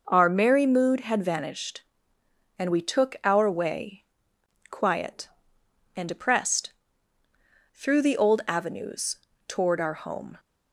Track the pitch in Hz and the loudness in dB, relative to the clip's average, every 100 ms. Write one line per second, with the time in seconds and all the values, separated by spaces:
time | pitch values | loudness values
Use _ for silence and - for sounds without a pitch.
0 | - 180 175 185 226 269 277 254 254 254 | 4 4 4 4 4 4 4 4 4 0
1 | 226 220 185 156 143 139 - - _ _ | 0 -2 -2 -4 -6 -10 -12 -12 _ _
2 | _ _ _ _ _ - 180 170 170 - | _ _ _ _ _ -8 -2 -2 0 0
3 | 262 - 196 202 214 170 165 - 208 196 | 0 0 2 4 2 0 -4 -4 -10 -16
4 | _ _ _ _ _ _ _ - 202 170 | _ _ _ _ _ _ _ -2 0 0
5 | 87 - - _ _ _ _ _ _ - | -6 -12 -20 _ _ _ _ _ _ -10
6 | 185 - - 247 - - - _ _ _ | -10 -4 0 0 0 -4 -6 _ _ _
7 | _ _ _ _ _ _ _ _ - 294 | _ _ _ _ _ _ _ _ 0 2
8 | 285 269 208 214 - 170 175 - - - | 2 2 4 4 2 -4 -4 -10 -12 -8
9 | - - _ _ - - 180 170 160 156 | -8 -8 _ _ -10 -2 0 0 -4 -6
10 | - - - 160 _ _ _ | -10 -10 -12 -20 _ _ _